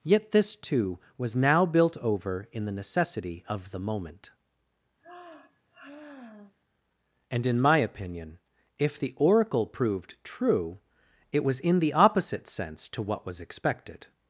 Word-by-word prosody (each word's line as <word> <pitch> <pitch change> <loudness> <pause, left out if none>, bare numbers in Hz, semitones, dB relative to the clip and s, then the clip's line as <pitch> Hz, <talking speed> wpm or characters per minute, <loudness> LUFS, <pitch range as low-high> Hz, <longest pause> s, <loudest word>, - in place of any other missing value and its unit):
Yet 210 +6 +3
this 210 0 +4
too 110 - -2 0.2
was 125 -2 -5
now 145 +7 +6
built 165 -1 +3
over 100 -4 -3
in 110 -2 -6
the 105 - -5
necessity 100 - -3
of 100 -2 -7
the 95 - -9
moment. 95 -5 -7 3.0
And 120 +1 -2
in 120 -1 +2
my 145 +5 +7
opinion, 85 - -5 0.4
if 150 +1 -1
the 135 - -4
oracle 200 - +4
proved 105 -8 -3
true, 85 +2 -1 0.5
it 145 +1 +1
was 135 -1 0
in 175 +3 +3
the 155 -2 +2
opposite 195 +3 +4
sense 80 -1 -6
to - - -5
what 105 -2 -5
was 90 -1 -8
expected. 85 - -5
120 Hz, 135 wpm, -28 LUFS, 95-160 Hz, 3.0 s, my